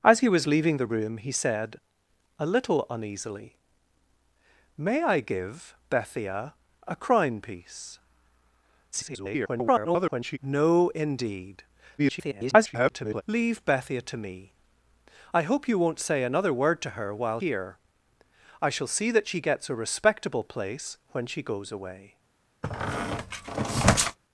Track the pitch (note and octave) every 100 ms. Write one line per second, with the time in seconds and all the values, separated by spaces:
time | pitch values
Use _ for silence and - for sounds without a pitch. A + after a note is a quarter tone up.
0 | G#3 A3+ B3 F3 D3 D3+ D#3+ C#3+ A#2 A2+
1 | G#2+ A2+ B2+ B2+ C3+ G#2+ A2 - _ _
2 | _ _ _ - D#3 A#3 - D#3 - A#2
3 | G#2+ G2+ A2+ G2+ A2 _ _ _ _ _
4 | _ _ _ _ _ _ _ - E3 C4+
5 | E4 E3+ A2+ F#2+ F#2 C#3+ - _ _ B2+
6 | G#2+ B2+ G2+ G2 C3 _ _ _ - F3+
7 | - A#3 D3+ A2 - F2+ - - - -
8 | _ _ _ _ _ _ _ _ _ -
9 | - - G2 A#2 G#2+ A#2+ A#2+ B3 D#3+ F3
10 | F3+ B2+ A#2 D3 C#3 C#3+ D#3+ E3+ F3 D#3+
11 | D3+ C3 A#2+ G2 F#2 G2 _ _ - -
12 | C#3+ - D3+ G#2 A#2+ G#3+ A3 A#2+ - -
13 | G#2+ G#2+ - A3+ A#3 A3+ - C3+ - B2+
14 | - B2 G2+ F#2 F#2+ _ _ _ _ _
15 | _ - - E3+ D#3+ C#4 - G3+ E3+ D#3+
16 | - D3 B2 D3 F#3+ B2 D3 E3+ - G#2+
17 | G2+ G#2 A#2 A2+ F3+ G#2 F#2 - _ _
18 | _ _ _ _ - - C#3+ - C#3 -
19 | A3 A3+ G#3 F3+ D3 C#3+ - A#2+ A2+ -
20 | - - - B2 - B2 G2 B2+ - -
21 | _ C3+ A#2+ - - G2+ G2 G2 F#2+ F#2+
22 | G2 _ _ _ _ _ - - - -
23 | - - - - - - - - - -
24 | - - _